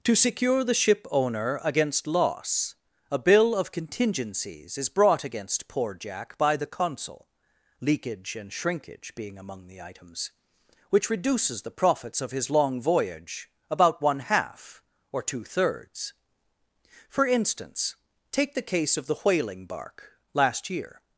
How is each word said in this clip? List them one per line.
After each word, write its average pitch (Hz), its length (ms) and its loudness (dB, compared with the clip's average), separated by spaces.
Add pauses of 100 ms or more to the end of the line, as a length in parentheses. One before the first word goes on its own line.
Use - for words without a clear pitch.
To 233 120 4
secure 254 480 2
the 240 100 0
ship 208 380 2
owner 127 520 0
against 151 440 0
loss, - 680 -2 (380)
a 139 80 0
bill 214 340 6
of 190 180 -2
contingencies 120 1040 -4
is 135 140 -6
brought 196 340 4
against 117 440 -6
poor 113 260 -2
Jack 98 460 -12
by 151 180 2
the 143 120 -4
Consul - 600 -6 (540)
(leakage 120 560 -2
and 101 160 -12
shrinkage - 640 -6
being 101 200 -10
among 95 300 -14
the 92 140 -18
items), 87 500 -12 (580)
which 202 200 4
reduces 208 540 0
the - 140 -12
profits 156 440 2
of 127 100 -6
his 131 180 -4
long 139 320 2
voyage 110 720 0 (180)
about 160 320 4
one 143 200 2
half - 600 -2 (300)
or 131 100 -2
two 120 220 -6
thirds. - 680 -4 (960)
For 269 180 2
instance, - 680 -2 (340)
take 277 240 0
the - 140 -4
case 165 280 0
of 139 100 -8
the 151 180 0
whaling 107 420 2
bark, - 500 -12 (160)
last 135 360 2
year. - 320 -8 (160)